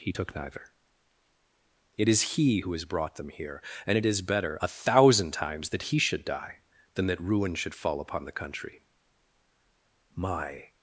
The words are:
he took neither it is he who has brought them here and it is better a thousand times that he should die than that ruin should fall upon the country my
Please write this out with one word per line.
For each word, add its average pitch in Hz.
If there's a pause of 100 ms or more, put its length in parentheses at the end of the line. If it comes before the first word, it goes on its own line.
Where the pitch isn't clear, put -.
he 92
took 90
neither - (1300)
it 107
is -
he 127
who 90
has 82
brought 80
them 73
here 71 (240)
and 101
it 110
is 104
better 92
a -
thousand 120
times 78
that -
he 151
should -
die - (400)
than 95
that 90
ruin 98
should 80
fall 76
upon 73
the 69
country - (1300)
my 76 (140)